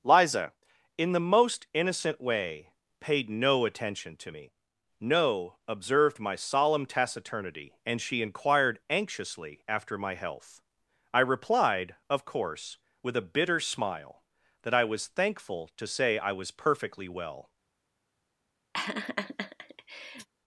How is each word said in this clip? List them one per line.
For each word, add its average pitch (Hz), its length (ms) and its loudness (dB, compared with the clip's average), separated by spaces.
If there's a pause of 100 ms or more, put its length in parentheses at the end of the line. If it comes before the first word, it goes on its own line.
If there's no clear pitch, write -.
Liza, 135 500 6 (440)
in 170 140 0
the 180 80 2
most 208 560 4
innocent 165 440 0
way, 95 540 -4 (260)
paid 139 300 -2
no 123 360 2
attention 101 520 -6
to - 140 -14
me. 76 240 -16 (480)
No 117 560 0 (100)
observed 120 540 2
my 101 160 -2
solemn 143 480 2
taciturnity, 98 920 -4 (100)
and 117 160 -2
she 120 220 -4
inquired 131 560 2 (100)
anxiously 101 800 -6
after 107 300 -4
my 98 180 -4
health. 85 460 -10 (520)
I 123 60 6
replied, 127 760 2 (120)
of 139 160 0
course, - 520 -4 (260)
with 123 140 -2
a 117 40 2
bitter 160 380 0
smile, 87 640 -6 (400)
that 117 100 -2
I 123 120 6
was 110 220 -4
thankful 107 680 -4
to 110 100 -8
say 117 300 0
I 101 160 -2
was 95 200 -8
perfectly 104 560 -2
well. 82 420 -10 (3000)